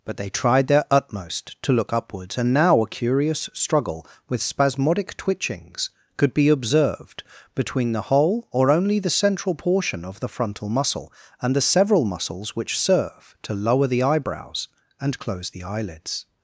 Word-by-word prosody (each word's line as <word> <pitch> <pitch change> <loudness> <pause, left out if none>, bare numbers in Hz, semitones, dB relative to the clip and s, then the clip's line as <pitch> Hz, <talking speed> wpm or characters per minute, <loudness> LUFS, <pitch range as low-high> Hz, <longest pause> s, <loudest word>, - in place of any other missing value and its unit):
But 110 - -8
they 100 0 -6
tried 130 +6 +3
their 145 +1 +5
utmost 100 -11 -1
to 135 - +2
look 115 -2 0
upwards; 100 -5 -4
and 125 0 +1
now 150 -2 +6
a 110 - -3
curious 140 +7 -1
struggle, 80 - -1 0.2
with - - -3
spasmodic 140 +7 +1
twitchings, - - -4 0.3
could 145 -4 +2
be 145 0 +4
observed 145 +1 +1 0.3
between 120 -3 -1
the 110 -2 -2
whole 160 - +2
or 130 +2 +4
only 195 +7 +3
the 185 -4 0
central 200 -2 +2
portion 175 - -1
of 95 +3 -11
the 125 - -5
frontal 105 -3 -5
muscle, 135 +6 -1 0.3
and 125 +2 0
the 140 - +3
several 195 +3 +5
muscles 90 0 -5
which - - -2
serve - - 0
to - - -5
lower 115 +7 +2
the 125 -2 0
eyebrows 140 +2 -1 0.3
and 140 -1 -3
close 90 -2 -6
the 90 - -13
eyelids. 95 -4 -6
130 Hz, 165 wpm, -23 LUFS, 110-155 Hz, 0.3 s, now